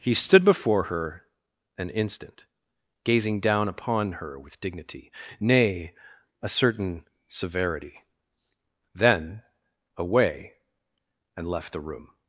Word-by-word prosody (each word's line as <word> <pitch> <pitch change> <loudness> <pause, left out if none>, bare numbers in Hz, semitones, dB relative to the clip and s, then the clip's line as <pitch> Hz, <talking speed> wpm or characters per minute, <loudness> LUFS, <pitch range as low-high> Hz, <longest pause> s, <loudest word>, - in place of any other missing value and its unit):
He 120 -1 0
stood 190 +8 +8
before 115 - +3
her 85 +1 -7 0.5
an 90 -1 -7
instant, 110 0 -5 0.6
gazing 110 -3 +1
down 105 -1 +2
upon 105 0 -3
her 70 -4 -12
with 70 +1 -19
dignity 90 -5 -11 0.3
nay, 105 -8 +3 0.5
a - - -5
certain 100 - +2 0.2
severity. 90 -2 -5 0.9
Then 105 -2 +2 0.6
away 105 +9 0 0.8
and 85 - -9
left 85 -1 -7
the 80 - -7
room. 80 - -13
95 Hz, 105 wpm, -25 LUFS, 85-110 Hz, 0.9 s, stood